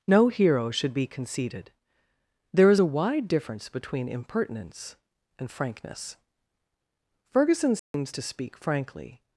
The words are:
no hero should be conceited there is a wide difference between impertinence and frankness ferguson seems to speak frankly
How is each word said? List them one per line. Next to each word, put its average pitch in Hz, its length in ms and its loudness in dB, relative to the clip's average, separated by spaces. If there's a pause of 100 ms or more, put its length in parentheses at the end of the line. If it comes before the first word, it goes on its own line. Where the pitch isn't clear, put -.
no 214 220 6
hero 143 420 2
should 131 220 -4
be 135 120 0
conceited 120 640 -8 (800)
there 190 160 8
is 202 120 6
a 190 60 6
wide 190 420 -2
difference 135 420 -4
between 131 380 -6
impertinence 120 880 -8 (420)
and 131 140 -10
frankness - 640 -10 (1120)
ferguson 294 460 2
seems - 380 -8
to 135 100 -8
speak - 340 -12
frankly 135 680 -6 (160)